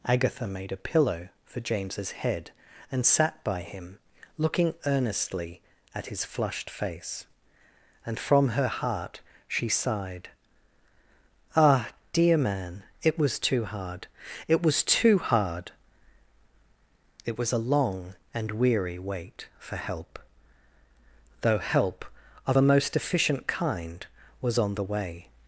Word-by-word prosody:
Agatha 125 0 +1
made 95 0 -8
a 95 - -4
pillow 95 - +1 0.2
for - - -8
James's 100 -4 -4
head - - -4 0.4
and 125 -2 -1
sat 155 +4 +6
by 90 -2 -2
him, 90 +1 -12 0.4
looking 160 +2 +1
earnestly 100 -10 -1 0.3
at - - -7
his - - -3
flushed - - -4
face; - - -6 0.8
and 115 -1 -5
from 140 -2 +4
her 130 +3 +1
heart 115 - -4 0.3
she - - -1
sighed, 95 -4 -1 1.3
"Ah, 140 -7 +6 0.2
dear 170 0 +6
man, 95 - -2 0.2
it 160 +1 +3
was 145 -6 +2
too 125 -3 +1
hard! 95 -4 -8 0.4
It 160 +1 +3
was 155 -4 +5
too 220 -4 +6
hard!" 95 - 0 1.5
It 115 - -5
was 120 0 -1
a 120 - +2
long 115 -8 0 0.2
and 110 -2 -4
weary 105 -6 +1
wait 95 -2 -8
for - - -9
help, - - -7 1.2
though 110 -2 +3
help - - 0 0.4
of 130 - +4
a 135 - +7
most 140 +1 +5
efficient 150 -7 +1
kind 85 0 -3 0.3
was 120 -2 0
on 100 -4 +1
the 100 - -2
way. 95 -4 -5
115 Hz, 125 wpm, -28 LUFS, 95-140 Hz, 1.5 s, a